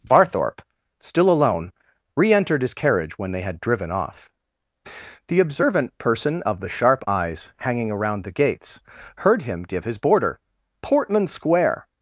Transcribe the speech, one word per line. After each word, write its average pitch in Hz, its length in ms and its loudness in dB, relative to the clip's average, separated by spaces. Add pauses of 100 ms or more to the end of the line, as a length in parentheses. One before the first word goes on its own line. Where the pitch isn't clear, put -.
Barthorpe, 123 600 2 (360)
still 180 300 2
alone, 110 420 2 (440)
re 214 180 4
entered 170 280 2
his 123 120 -4
carriage 92 460 -2
when 95 140 -4
they 92 80 -4
had 90 180 -6
driven 98 320 -2
off. - 400 -8 (960)
The 180 140 2
observant 175 560 0
person 147 460 -2
of 92 180 -2
the 95 80 -8
sharp 131 380 2
eyes, 87 500 -4
hanging 120 320 -4
around 104 340 -4
the 95 80 -10
gates, - 480 -2 (380)
heard 208 240 2
him 90 220 -6
give 90 220 -6
his 113 120 -6
border: 139 420 2 (420)
"Portman 214 440 0
Square!" 160 640 0 (140)